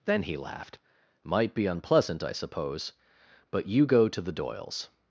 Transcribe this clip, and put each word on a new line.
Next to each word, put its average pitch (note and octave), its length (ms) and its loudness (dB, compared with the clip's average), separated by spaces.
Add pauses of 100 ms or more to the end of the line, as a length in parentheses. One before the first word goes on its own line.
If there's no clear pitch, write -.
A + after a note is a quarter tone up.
Then G2+ 180 0
he D#2 120 -4
laughed. - 440 -12 (440)
"Might G#2+ 300 2
be G#2 140 0
unpleasant, F2 560 2
I C2 80 -4
suppose. D2+ 640 -6 (580)
But - 160 -2
you B2 180 4
go A#2+ 240 6
to - 120 -6
the F2+ 100 -4
Doyles'." D2 580 -8 (200)